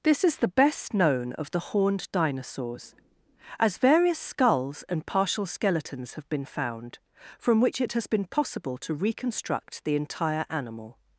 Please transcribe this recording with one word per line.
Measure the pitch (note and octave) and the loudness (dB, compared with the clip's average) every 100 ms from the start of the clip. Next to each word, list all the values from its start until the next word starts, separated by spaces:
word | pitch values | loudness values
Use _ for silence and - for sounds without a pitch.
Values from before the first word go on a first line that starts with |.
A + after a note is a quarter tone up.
This | D#4 D4+ | 4 4
is | F4 - | 2 2
the | G#3 | 0
best | - C#4+ - - | 4 4 2 -4
known | G3+ E3+ C3 B2 | 2 2 2 -2
of | - - | -6 -4
the | F3 | -4
Horned | - G#3 G3 G3 - | -2 2 2 0 -2
Dinosaurs, | F#3 D#3 C3+ - - A#2+ D#2+ - _ _ _ _ _ - - | 0 0 0 -6 -8 -6 -8 -14 _ _ _ _ _ -20 0
as | A3+ - | 0 4
various | B3+ D#4+ F4 E4 | 4 6 4 0
skulls | - - B3+ C#3 C3 D3 - | -8 2 2 4 -2 -8 -4
and | E3 - | -4 0
partial | F#3+ F#3+ - G3 | 0 0 -2 -4
skeletons | - G3+ E3+ - B2+ B2 | -2 0 0 -4 -10 -8
have | - - | -10 -4
been | C#3+ C3+ | -4 -4
found | - B2+ A2+ A#2+ - _ _ - - | -4 -4 -4 -10 -14 _ _ -20 -4
from | - A3 | 2 4
which | A#3+ - | 4 2
it | C4 | -2
has | A#3 - | -2 0
been | G#3+ | -2
possible | F#3+ - C#4+ - C#3 B2+ | 0 -2 -2 -4 -6 -6
to | - | -4
reconstruct | D3+ G3+ A3 B3 - - D3 - - | -2 -2 -2 -6 -6 -4 -4 -6 -10
the | - D3 | -2 -2
entire | D3 - D#3+ D#3 - | -2 -2 -2 -2 -2
animal. | D#3+ A#2+ A2+ A2 - _ | -4 -6 -10 -14 -18 _